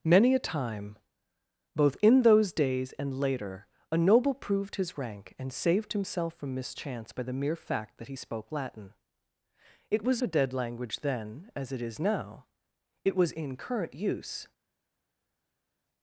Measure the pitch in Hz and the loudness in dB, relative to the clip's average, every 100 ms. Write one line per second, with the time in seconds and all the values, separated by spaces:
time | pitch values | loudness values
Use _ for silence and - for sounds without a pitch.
0 | 160 180 247 262 - 156 123 107 101 104 | 6 6 6 2 0 -4 -4 -6 -10 -14
1 | _ _ _ _ _ _ _ - 147 - | _ _ _ _ _ _ _ 2 2 6
2 | 214 254 233 214 202 - 135 131 131 - | 6 8 8 6 4 0 0 0 -4 -4
3 | 143 131 139 127 101 95 - _ _ 165 | -4 0 0 0 -4 -8 -14 _ _ 2
4 | 170 233 254 254 - 196 196 - 180 - | 6 6 4 -4 -2 -2 -2 -4 -6 -4
5 | 123 101 - - 131 - - 190 214 202 | -8 -8 -14 -10 -8 -2 2 2 0 -6
6 | 190 - 165 - 139 131 127 - 147 120 | -4 -4 -4 -6 -6 -6 -6 -10 -8 -8
7 | 110 - 123 131 139 165 - 131 107 _ | -8 -8 -6 -2 -2 -4 -4 -6 -6 _
8 | 117 135 - 113 - 151 135 110 98 _ | -12 -12 -8 -10 -6 -6 -6 -10 -16 _
9 | _ _ _ _ _ _ _ _ _ 214 | _ _ _ _ _ _ _ _ _ 0
10 | 208 240 226 151 135 131 120 120 120 - | 0 0 2 2 2 0 -4 -4 -8 -4
11 | 143 127 107 117 202 - 131 131 117 113 | -2 -2 -6 -12 -10 -8 -6 -4 -6 -2
12 | 180 190 101 120 _ _ _ _ _ _ | -2 -2 -6 -14 _ _ _ _ _ _
13 | 196 185 170 - 147 131 - 240 180 - | 0 2 0 0 -6 -8 -4 -4 -4 -4
14 | 202 117 - - - _ _ _ _ _ | -4 -4 -6 -12 -14 _ _ _ _ _
15 | _ _ _ _ _ _ _ _ _ _ | _ _ _ _ _ _ _ _ _ _